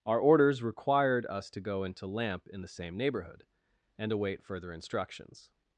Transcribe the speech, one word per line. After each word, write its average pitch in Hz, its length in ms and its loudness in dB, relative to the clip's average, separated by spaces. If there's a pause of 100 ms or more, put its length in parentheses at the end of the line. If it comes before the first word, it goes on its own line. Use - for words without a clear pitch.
Our 113 140 2
orders 143 440 6
required 127 640 2
us 98 240 -6
to 101 100 -10
go 98 220 -4
into 95 240 -6
lamp 101 440 -4
in 95 120 -10
the 87 60 -8
same 85 300 -10
neighborhood, 123 480 -4 (520)
and 107 160 -2
await 101 300 -2
further 90 300 -8
instructions. - 800 -8 (260)